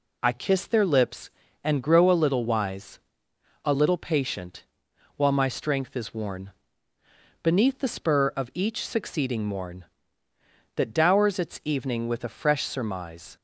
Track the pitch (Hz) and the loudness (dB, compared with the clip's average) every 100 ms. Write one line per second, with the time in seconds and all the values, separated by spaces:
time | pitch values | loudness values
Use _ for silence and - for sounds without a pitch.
0 | _ _ 123 123 - 190 - 220 196 139 | _ _ -2 -2 0 0 2 0 4 4
1 | 123 - - _ _ _ 156 147 131 165 | 2 -2 -20 _ _ _ -2 -2 4 6
2 | 180 175 151 131 117 110 101 98 - - | 6 4 2 0 0 0 -2 -6 -12 -20
3 | _ _ _ _ _ _ 151 139 151 180 | _ _ _ _ _ _ -2 2 2 0
4 | - 156 131 - 90 - _ _ _ _ | 0 -2 -2 -8 -10 -14 _ _ _ _
5 | _ - 143 139 131 - - 139 131 127 | _ 0 2 2 0 -2 -4 -4 -4 -8
6 | 110 110 104 95 98 _ _ _ _ _ | -6 -6 -6 -6 -10 _ _ _ _ _
7 | _ _ _ _ 165 180 254 - 254 - | _ _ _ _ 0 2 2 0 -6 -2
8 | - 143 135 - 123 - 208 220 - 226 | 0 2 2 -2 -6 -4 -4 -4 -4 -4
9 | - - 131 117 104 98 90 90 - _ | -4 -4 -2 -2 -2 -4 -6 -10 -16 _
10 | _ _ _ _ _ _ _ - 117 131 | _ _ _ _ _ _ _ -4 -2 2
11 | 160 202 208 190 170 - 151 143 127 117 | 4 4 2 0 -6 -6 -4 -4 -2 -2
12 | 117 120 120 - 151 143 - 139 113 92 | -2 -4 -6 -2 0 0 -4 -6 -4 -6
13 | 85 85 - - | -8 -14 -18 -20